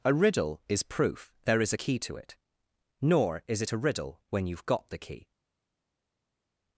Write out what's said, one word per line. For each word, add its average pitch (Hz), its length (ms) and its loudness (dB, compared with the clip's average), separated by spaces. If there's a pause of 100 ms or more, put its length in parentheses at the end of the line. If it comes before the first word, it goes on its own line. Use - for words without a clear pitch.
A 135 120 4
riddle 147 520 2
is 104 140 0
proof - 500 -2 (120)
there 113 160 4
is 110 140 0
a 110 40 0
key 131 220 -2
to - 180 -8
it. - 200 -16 (640)
Nor 123 460 2
is 110 160 -2
it 110 100 -4
a 110 60 -2
riddle 104 500 -4
when 95 180 0
you've 87 200 -6
got - 240 -2
the 85 80 -8
key. - 280 -14 (1500)